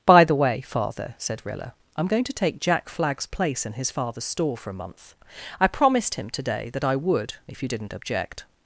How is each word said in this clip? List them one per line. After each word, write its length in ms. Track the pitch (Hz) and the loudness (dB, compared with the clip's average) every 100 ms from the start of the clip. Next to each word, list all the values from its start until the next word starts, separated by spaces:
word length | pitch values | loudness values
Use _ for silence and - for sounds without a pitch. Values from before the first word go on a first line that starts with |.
"By 180 | - 180 | 10 10
the 120 | 160 | 10
way, 260 | 143 139 117 | 4 2 0
father," 540 | - 120 107 - 104 - | -4 -2 -2 -4 -10 -8
said 240 | - 110 | -8 -6
Rilla, 280 | 101 101 - - _ | -6 -8 -10 -14 _
"I'm 120 | - 180 | -4 0
going 160 | 220 | 0
to 100 | 254 | -2
take 260 | - 175 - | 0 -2 0
Jack 300 | - 170 - | 0 0 -2
Flagg's 380 | - 156 135 - | -4 -2 -2 -8
place 380 | - 175 123 | -2 -2 -2
in 80 | 110 | -6
his 180 | 104 127 | -6 -6
father's 340 | - 120 117 | -4 -6 -6
store 320 | - - 156 117 | -8 -2 -2 -2
for 120 | - | -8
a 40 | |
month. 420 | 95 90 - - _ - - - - | -8 -10 -12 -20 _ -20 -18 -16 0
I 80 | 190 | 0
promised 480 | - 269 254 - | 4 4 4 0
him 140 | - 104 | -6 -6
today 400 | - 131 110 110 | -6 -4 -4 -6
that 100 | 131 | -2
I 120 | 139 | 0
would, 400 | 135 170 143 107 - - | 0 0 0 -2 -12 -16
if 140 | 117 | -10
you 80 | 127 | -6
didn't 240 | 110 104 | -6 -6
object. 500 | 92 - 107 87 - - _ | -10 -4 -4 -4 -10 -20 _